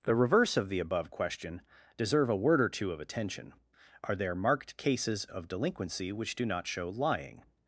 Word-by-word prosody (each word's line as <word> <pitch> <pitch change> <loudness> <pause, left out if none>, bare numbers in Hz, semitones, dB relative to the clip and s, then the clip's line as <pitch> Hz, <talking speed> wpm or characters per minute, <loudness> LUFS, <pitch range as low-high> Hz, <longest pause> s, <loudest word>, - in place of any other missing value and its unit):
The 115 - +3
reverse 190 - +6
of 95 - +1
the 95 -2 -1
above 85 - -2
question 85 +2 -5 0.4
deserve 135 +4 +3
a 110 - +3
word 145 +8 +5
or 115 - +5
two - - -3
of - - -9
attention; - - -6 0.5
are 105 - -1
there 95 -2 -2
marked 135 +10 +1
cases 115 -7 0
of 85 -4 -11
delinquency 100 - -3
which 110 +2 -4
do 125 - -1
not 90 -5 -3
show 90 -1 -3
lying? - - -2
110 Hz, 190 wpm, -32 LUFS, 95-135 Hz, 0.5 s, reverse